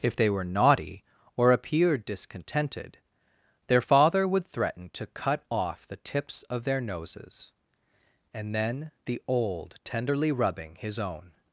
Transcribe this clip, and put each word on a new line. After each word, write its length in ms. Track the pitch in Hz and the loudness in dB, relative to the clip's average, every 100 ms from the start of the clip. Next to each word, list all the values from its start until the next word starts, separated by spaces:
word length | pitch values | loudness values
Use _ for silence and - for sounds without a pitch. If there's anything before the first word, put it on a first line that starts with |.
If 140 | 120 | 0
they 160 | - 107 | 2 2
were 120 | 98 | 2
naughty, 600 | 90 95 131 139 80 87 _ _ _ - | -2 4 4 4 0 -14 _ _ _ 4
or 140 | 123 | 6
appeared 540 | 123 - 156 175 135 | 4 2 2 2 0
discontented, 920 | 107 101 - 95 - 151 151 92 87 - _ _ _ _ _ _ - | -4 -10 -10 -12 -4 -4 -2 -6 -10 -18 _ _ _ _ _ _ 2
their 140 | 123 | 2
father 480 | - 139 156 190 190 | 6 6 8 4 0
would 200 | 190 - | 0 -2
threaten 420 | 123 104 - 90 | -2 -2 -2 -12
to 140 | - 113 | -10 -10
cut 360 | - 139 147 _ | -4 -2 -2 _
off 360 | 113 87 82 _ | -2 -2 -6 _
the 100 | 98 | -12
tips 460 | - 143 - - | -6 -6 -6 -16
of 200 | - 123 | -8 -6
their 160 | 123 135 | -2 -4
noses, 720 | 117 87 82 - - - - _ _ _ _ _ _ _ _ | -4 -6 -8 -12 -14 -16 -18 _ _ _ _ _ _ _ _
and 220 | 113 107 | -10 -4
then 360 | 110 110 131 156 _ | -2 -2 -4 -8 _
the 160 | - 120 - | -6 -4 0
old 480 | 127 110 87 82 - | 0 0 -4 -8 -14
tenderly 480 | - 117 123 139 156 | -6 -4 -2 0 0
rubbing 440 | 127 107 87 80 | 2 0 0 -12
his 240 | 80 107 104 | -10 -8 -6
own. 340 | 98 80 90 _ _ | -6 -8 -14 _ _